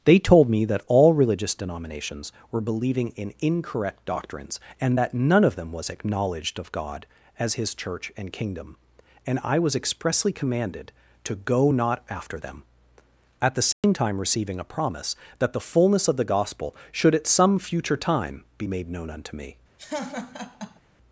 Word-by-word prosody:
They 160 +4 +10
told 175 -8 +8
me 110 0 +2
that 105 -3 -1
all 140 +7 +8
religious 110 -8 +2
denominations 80 -5 -9 0.2
were 115 - -2
believing 120 +2 -2
in 100 -1 -10
incorrect 160 +1 -3
doctrines - - -7 0.2
and 130 -1 +1
that 125 -1 0
none 150 +12 +5
of 185 - +3
them 85 -2 -10
was 80 -2 -6
acknowledged 100 -6 -4
of - - -11
God 75 -2 -8 0.3
as 115 -2 0
His 110 -4 -3
Church 90 -3 -8
and 95 -4 -11
kingdom. 100 -7 -8 0.5
And 130 0 -1
I 140 +5 +1
was 160 -4 +2
expressly 165 - +1
commanded 125 -8 -5 0.3
to - - -4
"go 125 +8 +2
not 120 -2 0
after - - -9
them," - - -14 0.8
at - - +2
the - - +3
same 205 -2 +3
time 110 - -2
receiving 100 -1 0
a 90 - -11
promise - - -3 0.2
that - - 0
the - - -6
fullness 190 +3 +4
of 160 - +2
the 125 - -1
gospel 100 +1 -2 0.2
should 160 -1 +4
at 155 - -1
some 185 +2 +6
future 170 -4 -2
time 140 - -3
be - - -6
made 90 -3 -6
known 85 -2 -9
unto 75 0 -12
me. 70 -4 -14
115 Hz, 170 wpm, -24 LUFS, 95-150 Hz, 0.8 s, They